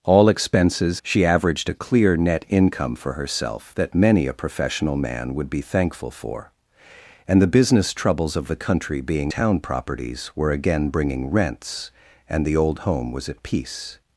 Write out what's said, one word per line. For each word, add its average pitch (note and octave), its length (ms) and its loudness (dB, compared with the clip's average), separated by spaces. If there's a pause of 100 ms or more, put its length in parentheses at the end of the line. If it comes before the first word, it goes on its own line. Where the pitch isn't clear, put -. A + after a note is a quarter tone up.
All G2 260 8
expenses F2 720 2
she F#2+ 240 2
averaged E2+ 420 2
a F2 60 -4
clear G#2 420 2
net E2+ 320 0
income F2 480 2
for C2+ 180 -8
herself B1+ 640 -8
that - 180 -4
many F#2 340 4
a C2 60 -4
professional D2 640 -4
man B1 380 -4
would C#2 160 -6
be D2 100 -4
thankful E2+ 500 -4
for, A1+ 420 -12 (760)
and F#2+ 140 6
the F2+ 120 2
business A#2+ 380 4
troubles D#2+ 420 -2
of D2 140 -6
the D#2+ 80 -4
country D#2+ 460 -2
being D2 300 -2
town F#2+ 340 0
properties B1 760 -8
were D2+ 180 0
again D2+ 360 0
bringing C#2 420 -2
rents - 600 -4 (400)
and D#2 160 0
the D2+ 100 0
old D#2 240 0
home B1 320 -2
was C2 160 -8
at C#2 140 -12
peace. - 560 -8 (180)